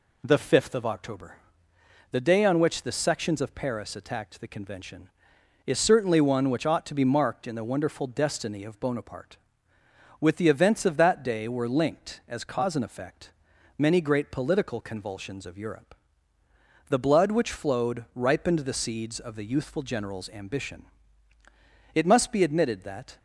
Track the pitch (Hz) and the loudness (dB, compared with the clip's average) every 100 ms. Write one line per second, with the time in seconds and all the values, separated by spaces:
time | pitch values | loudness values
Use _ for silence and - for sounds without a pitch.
0 | _ _ 127 143 - 147 - 131 113 104 | _ _ 2 2 6 2 2 -6 -6 -6
1 | - 101 85 - _ _ _ _ _ _ | -12 -14 -16 -20 _ _ _ _ _ _
2 | _ 127 123 190 208 170 165 - 127 - | _ -2 4 6 6 4 2 0 -6 -2
3 | - 156 - 156 135 - 143 110 101 104 | -2 0 -2 -2 -2 -4 -6 -6 -8 -14
4 | - 120 104 - 113 110 101 95 - 90 | -10 -10 -10 -16 -14 -14 -12 -12 -14 -18
5 | 90 _ _ _ _ _ - 127 - 226 | -20 _ _ _ _ _ -4 -2 4 4
6 | 196 165 143 131 135 120 156 165 - 143 | 6 4 4 2 2 0 0 -2 -2 0
7 | 131 143 131 - 123 113 113 135 147 - | 2 4 2 -2 -10 -8 -4 -2 -2 -4
8 | 135 123 143 - 110 104 104 107 127 120 | -8 -2 -2 -2 -8 -8 -12 -8 -6 -6
9 | - 90 - - _ _ _ _ _ _ | -10 -18 -18 -20 _ _ _ _ _ _
10 | - - 156 - 165 135 185 220 190 143 | -20 0 0 4 4 6 4 4 0 4
11 | 170 170 131 110 110 123 120 135 156 - | 2 2 -4 -4 -4 -4 0 0 0 -4
12 | - - _ 120 - - 190 151 107 - | -16 -18 _ -12 -8 -4 -2 -2 -6 -10
13 | 90 _ - _ _ _ _ - 151 180 | -16 _ -20 _ _ _ _ 0 2 4
14 | 147 143 147 - 131 196 - 113 - 110 | 4 0 0 -6 0 0 0 -8 -8 -10
15 | 101 95 - 95 95 92 107 - _ - | -8 -10 -12 -12 -14 -10 -12 -12 _ -20
16 | _ _ _ _ _ _ _ _ _ 135 | _ _ _ _ _ _ _ _ _ 0
17 | 135 147 202 220 233 - 151 123 120 120 | 6 6 6 2 -2 -4 -2 0 0 -4
18 | 113 123 123 160 180 165 135 120 - 113 | -10 -2 0 2 2 0 0 -6 -6 -6
19 | 113 117 123 110 104 139 - 160 131 117 | -8 -10 -12 -12 -4 -4 -2 -10 -6 -6
20 | 101 95 92 104 98 135 - 85 - _ | -6 -8 -10 -14 -8 -8 -8 -14 -20 _
21 | _ _ _ _ - _ _ _ _ 160 | _ _ _ _ -20 _ _ _ _ 0
22 | 165 240 - 208 165 156 139 98 98 98 | 6 4 4 0 2 2 0 -2 -10 -14
23 | - - | -16 -20